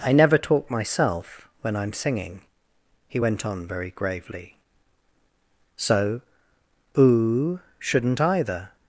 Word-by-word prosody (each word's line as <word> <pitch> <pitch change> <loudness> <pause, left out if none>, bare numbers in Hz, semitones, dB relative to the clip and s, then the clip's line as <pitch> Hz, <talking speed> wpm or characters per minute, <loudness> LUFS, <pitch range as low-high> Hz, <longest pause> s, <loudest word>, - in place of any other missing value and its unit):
"I 130 - +1
never 155 +2 +8
talk 150 -2 +1
myself 115 -3 -2
when 110 -1 -3
I'm 100 +1 -4
singing," - - -4 0.7
he - - -4
went 115 -3 0
on 95 -5 -6
very 90 0 -7
gravely: 95 -2 -8 1.2
"so 105 +4 +1 0.8
oo 130 +6 +4 0.2
shouldn't 125 -3 0
either." 150 - 0
115 Hz, 110 wpm, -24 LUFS, 100-140 Hz, 1.2 s, never